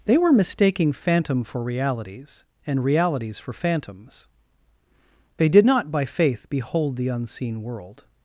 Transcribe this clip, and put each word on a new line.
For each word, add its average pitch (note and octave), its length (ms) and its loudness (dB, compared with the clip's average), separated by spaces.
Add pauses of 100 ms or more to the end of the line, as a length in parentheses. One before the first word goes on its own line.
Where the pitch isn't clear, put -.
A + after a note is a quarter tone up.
They A#3+ 120 4
were F4 140 4
mistaking F#3+ 640 2
phantom D#3+ 500 0
for A#2+ 200 -6
realities, B2 800 -6 (220)
and C3+ 180 -2
realities C#3 560 0
for - 140 -12
phantoms. B2 720 -6 (1080)
They D#3+ 120 2
did G3+ 180 8
not A#3 260 0
by D3 140 -2
faith C3+ 440 -2
behold C#3+ 480 -4
the B2+ 120 -4
unseen A#2+ 540 -6
world. A2 420 -12 (200)